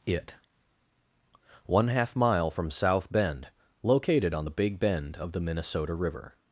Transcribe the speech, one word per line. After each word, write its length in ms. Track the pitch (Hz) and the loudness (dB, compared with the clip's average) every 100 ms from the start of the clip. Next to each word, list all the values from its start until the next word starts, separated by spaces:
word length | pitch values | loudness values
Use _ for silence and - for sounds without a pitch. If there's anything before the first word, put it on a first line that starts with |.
It 300 | - 85 - - _ _ _ _ _ _ _ _ _ _ _ - - | -2 -4 -4 -20 _ _ _ _ _ _ _ _ _ _ _ -20 2
one 160 | 95 120 | 2 4
half 300 | 127 120 123 | 0 0 2
mile 340 | 120 95 82 | 4 4 2
from 180 | 85 82 | -2 -4
South 400 | - 95 95 - | 0 2 2 0
Bend, 360 | 107 95 69 69 _ _ _ | 0 0 -4 -12 _ _ _
located 540 | 104 139 - 156 90 | 2 2 4 2 2
on 120 | 80 | -2
the 60 | 76 | -4
big 300 | - 104 95 | -2 -2 0
bend 380 | 104 85 73 80 | 0 0 -4 -8
of 160 | 82 | -6
the 80 | 87 | -4
Minnesota 520 | 85 82 78 85 78 | -2 -2 -2 -4 -4
River. 440 | 82 87 80 53 _ _ | -2 -2 -4 -16 _ _